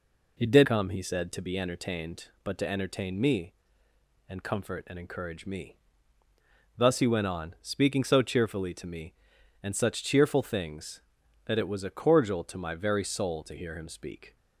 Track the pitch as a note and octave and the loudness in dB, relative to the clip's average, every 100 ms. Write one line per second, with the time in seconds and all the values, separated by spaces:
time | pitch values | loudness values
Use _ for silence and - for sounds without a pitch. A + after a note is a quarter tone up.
0 | _ _ _ _ A#2 C3+ C#3 A2 F#2+ G2 | _ _ _ _ 8 8 8 4 0 -4
1 | F2+ F2+ F2 - F2+ F#2 F2+ E2+ - F2 | -4 -4 -4 -6 -4 -4 -4 -6 -6 -6
2 | E2 E2+ - _ - F#2+ E2+ G2 F#2+ - | -6 -10 -16 _ -8 -4 -2 -2 -4 -4
3 | F#2+ F#2+ C#3 A2+ E2 _ _ _ _ _ | -4 0 2 2 -4 _ _ _ _ _
4 | _ _ _ F#2+ - G#2 - F2+ - F2+ | _ _ _ -12 -6 -6 -4 -10 -10 -14
5 | F2+ - F2 E2 - F#2+ D2 _ _ _ | -10 -10 -10 -10 -10 -10 -10 _ _ _
6 | _ _ _ _ _ _ _ - B2 - | _ _ _ _ _ _ _ 2 2 4
7 | B2+ A2+ G2+ F2 E2 - - - C#3 C#3 | 2 2 0 -4 -8 -14 -14 0 2 2
8 | B2 C3+ A#2+ B2+ A2+ G#2 F#2 F2 F2+ E2+ | 4 4 4 2 0 -2 -6 -8 -10 -10
9 | D#2+ _ _ _ _ _ G2+ G2 A#2 - | -12 _ _ _ _ _ -8 0 -2 -2
10 | - C#3 C#3+ C#3 - G#2 D#2+ D2+ - - | 2 4 6 2 0 -4 -4 -10 -14 -16
11 | _ _ _ _ - A2 F#2 G2+ F#2+ - | _ _ _ _ -2 -2 -2 -4 -6 0
12 | D3+ D#3+ G#2 F2+ E2 F#2 E2+ E2 G#2 G#2 | 6 6 4 -4 -4 -8 -8 -4 0 0
13 | F#2 - F#2+ D#2+ - D#2 F2 E2 D#2+ - | -2 -4 -4 -4 -8 -12 -10 -10 -12 -12
14 | C#2 G#1 - _ _ _ | -12 -12 -20 _ _ _